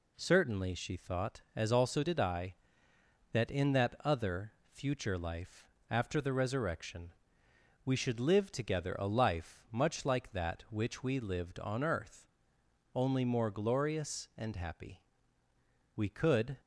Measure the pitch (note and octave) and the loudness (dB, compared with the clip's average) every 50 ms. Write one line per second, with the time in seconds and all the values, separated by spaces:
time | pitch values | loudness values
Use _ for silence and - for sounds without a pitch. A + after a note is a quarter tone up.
0 | _ _ _ - - - E3 F#3+ F3 B2 G#2+ F#2+ F#2 F#2 F2+ - - - - - | _ _ _ -10 2 6 6 6 6 4 0 -2 -2 -2 -4 -6 -6 -8 -8 -8
1 | - - F#2 F2 G2 A2+ _ - - _ _ A#2 A2 G#2+ A#2+ B2 B2+ - - D3+ | -6 -4 -2 -2 -2 -4 _ -12 -20 _ _ -2 0 4 4 4 4 4 2 -2
2 | D3 E3 F3 D#3+ A2 F2+ F2 F2 F2+ F#2 - _ _ _ _ _ _ _ _ _ | 0 0 0 2 2 2 0 -2 -4 -6 -10 _ _ _ _ _ _ _ _ _
3 | _ _ _ _ _ _ - A2+ A2+ - - C#3 C#3+ C#3+ C3+ C3 A#2+ - - - | _ _ _ _ _ _ 0 0 2 2 0 2 2 4 6 4 4 2 0 -2
4 | - D3 D3+ A#2+ A2 F#2+ F2 F2+ G#2 A2 _ _ _ _ _ - - C#3 C#3+ - | 0 0 0 2 2 -2 -2 -2 -6 -8 _ _ _ _ _ -6 -4 -4 -4 -2
5 | - A2 F#2+ F2 E2+ E2 E2 E2+ F2+ - - - - _ _ _ _ _ A2+ A2+ | -2 -2 -2 0 -2 -4 -4 -6 -8 -10 -14 -20 -20 _ _ _ _ _ -2 -2
6 | - - - D#3 B2+ C#3 C3 C3 C3 B2 C3 C3+ A2+ F2+ E2 - - - - F2 | 0 0 -2 -2 0 0 0 2 0 0 0 0 0 -2 -2 -4 -8 -12 -12 -12
7 | E2+ F2 - _ _ _ _ _ _ _ _ _ _ _ _ _ _ C3 C3 B2 | -14 -14 -18 _ _ _ _ _ _ _ _ _ _ _ _ _ _ 0 0 0
8 | - C3 A#2 A2+ B2 D3+ F#3 G3+ G3 F#3+ - - G#2+ - G2 F2+ E2+ F#2 - - | 0 -4 -2 0 2 4 4 4 2 0 -8 -8 -2 0 0 0 0 -2 -4 -2
9 | G2+ G2+ G#2 A#2+ B2+ G#2 F2 E2 - - - - - - A2+ A2+ C#3 D#3+ - - | -2 0 4 4 4 4 2 0 -6 -10 -18 -20 -18 -8 0 0 0 0 0 -2
10 | - C#3 B2+ B2+ - - - F#2 E2 E2 - - - - G#2+ G#2+ A2 G2+ - - | -2 0 0 0 -2 -4 -4 -2 -2 -2 -4 -6 -12 -10 -4 -4 -4 -4 -4 -6
11 | - B2+ C3+ C3+ A2+ F#2+ F#2 F2 F2 F2 F2+ - - G2+ G#2 A#2+ C#3+ E3 D3 G2 | -4 -2 -2 -2 -2 -2 -2 -2 -4 -6 -8 -10 -6 -4 -4 -2 0 -2 -2 -2
12 | - - - - - _ _ _ _ _ _ _ _ _ _ _ _ _ _ B2+ | -4 -10 -20 -20 -20 _ _ _ _ _ _ _ _ _ _ _ _ _ _ 0
13 | B2+ C3+ C3+ C3 B2+ B2 A#2+ A#2+ A2+ G#2+ G2 G#2+ G#2 A2+ B2 C3+ C#3+ D3+ D#3 D#3 | 0 2 2 2 2 2 2 2 0 0 -2 -2 0 2 2 2 2 0 -2 -4
14 | D3 - - - - _ _ - A#2 A2 G2+ F2+ F2 D#2+ D#2 _ - - F#2 - | -4 -6 -8 -10 -10 _ _ -8 -8 -6 -6 -4 -6 -6 -6 _ -14 -16 -16 -18
15 | _ _ _ _ _ _ _ _ _ _ _ _ _ _ _ _ _ _ _ - | _ _ _ _ _ _ _ _ _ _ _ _ _ _ _ _ _ _ _ -4
16 | G#2+ G2 _ - - E3 C#3+ A2 A2+ C3+ C#3 - _ | -4 -4 _ 0 2 4 4 4 2 0 -6 -10 _